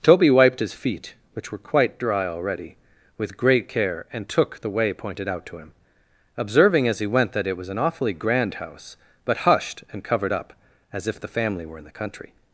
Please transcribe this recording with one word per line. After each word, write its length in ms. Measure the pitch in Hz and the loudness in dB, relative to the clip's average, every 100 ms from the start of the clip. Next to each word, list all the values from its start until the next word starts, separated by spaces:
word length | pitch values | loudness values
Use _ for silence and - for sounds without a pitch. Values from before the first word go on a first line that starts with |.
Toby 280 | - 180 165 | 8 8 8
wiped 300 | 131 131 127 | 8 6 4
his 120 | 110 | -6
feet 400 | - 135 87 - - _ | -4 -6 -6 -12 -20 _
(which 180 | - - | -14 -12
were 80 | 104 | -14
quite 400 | - 151 123 - | 0 2 2 0
dry 260 | 120 101 | -2 0
already) 500 | 92 85 92 90 82 _ _ _ _ - | -2 -4 -4 -6 -8 _ _ _ _ -8
with 180 | 107 - | -8 0
great 320 | 127 127 - | 2 2 0
care, 380 | 117 98 85 - | -2 -2 -4 -8
and 160 | 120 98 | -10 -2
took 340 | - 151 - | 0 0 -4
the 80 | 110 | -6
way 240 | 101 110 | -2 -2
pointed 340 | 92 104 95 98 | -2 -8 -6 -6
out 180 | 90 | -6
to 140 | - 82 | -10 -16
him; 140 | 78 _ _ _ _ _ _ - | -18 _ _ _ _ _ _ -10
observing 500 | 104 120 196 165 120 | 0 4 4 4 0
as 100 | 107 | -2
he 80 | |
went 280 | 104 123 110 | 0 0 0
that 120 | 107 | -2
it 100 | 95 | -4
was 140 | 90 92 | -4 -6
an 80 | 101 | -4
awfully 360 | 151 - 120 | -4 -2 -4
grand 420 | 80 110 123 110 | -2 -2 0 -2
house, 420 | - 82 - - - _ _ | -6 -12 -14 -20 -20 _ _
but 200 | - 117 | -4 0
hushed 380 | 175 160 - - - | 4 2 0 -14 -14
and 120 | 104 | -14
covered 300 | - 113 98 | -4 -2 0
up, 220 | 95 - - _ _ _ | -4 -6 -20 _ _ _
as 120 | 98 110 | -8 -8
if 140 | - | -8
the 80 | - | -8
family 380 | 117 113 92 80 | -4 -4 -4 -8
were 120 | 80 | -14
in 60 | |
the 80 | 76 | -18
country. 420 | - 107 - - _ _ | -10 -10 -10 -18 _ _